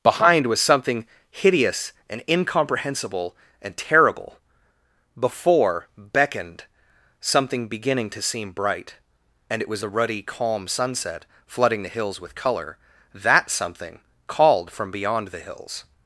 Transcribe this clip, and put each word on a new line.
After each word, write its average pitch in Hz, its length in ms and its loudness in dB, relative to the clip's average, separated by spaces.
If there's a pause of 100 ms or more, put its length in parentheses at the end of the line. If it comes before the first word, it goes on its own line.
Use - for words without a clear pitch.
Behind 156 440 6
was 113 120 0
something 127 460 2 (240)
hideous 151 640 2 (160)
and 113 180 -10
incomprehensible 139 1080 -2 (260)
and 98 160 -12
terrible; - 600 4 (760)
before 120 800 2
beckoned 104 680 -2 (560)
something 131 480 0
beginning 113 420 -4
to 107 100 -12
seem 104 320 -6
bright. 95 440 -4 (520)
And 110 140 -4
it - 80 -6
was 104 140 -6
the 107 80 -6
ruddy, 110 320 -2
calm 107 460 -4
sunset, 123 600 -6 (200)
flooding 113 380 0
the 90 120 -10
hills 101 240 -6
with 87 140 -16
color. 87 420 -4 (380)
That 113 380 2
something 85 480 -8 (260)
called 107 460 4
from 98 180 -6
beyond 104 380 -2
the 90 100 -12
hills. - 460 -14 (220)